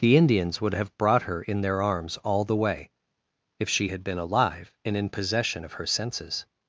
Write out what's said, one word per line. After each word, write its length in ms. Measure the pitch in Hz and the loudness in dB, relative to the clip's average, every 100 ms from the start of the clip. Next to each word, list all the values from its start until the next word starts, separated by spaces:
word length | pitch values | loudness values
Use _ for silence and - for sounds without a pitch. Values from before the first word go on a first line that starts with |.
The 160 | 117 143 | 8 8
Indians 420 | 165 104 87 - | 6 4 0 -2
would 140 | 107 | -2
have 240 | 101 101 - | -2 -4 0
brought 260 | 104 120 | 2 2
her 200 | 101 85 | 0 -6
in 180 | - 101 | -2 -2
their 180 | 98 95 | 0 0
arms 380 | 104 90 85 - | 0 0 -4 -8
all 200 | 107 101 | -2 0
the 120 | 104 | 0
way, 340 | 107 107 78 71 _ _ _ _ _ _ _ | 0 0 -2 -10 _ _ _ _ _ _ _
if 80 | 107 | -4
she 220 | - 101 | 0 -2
had 160 | 92 | -4
been 160 | 95 90 | -4 -4
alive 520 | 85 113 110 78 87 _ | 0 2 2 -2 -16 _
and 100 | 110 | -4
in 140 | 104 101 | -2 -2
possession 560 | - 95 110 120 85 | -4 -2 0 -2 -6
of 120 | 82 | -10
her 120 | - 82 | -10 -6
senses. 600 | - 113 - 80 - - _ | -4 -4 -8 -8 -10 -10 _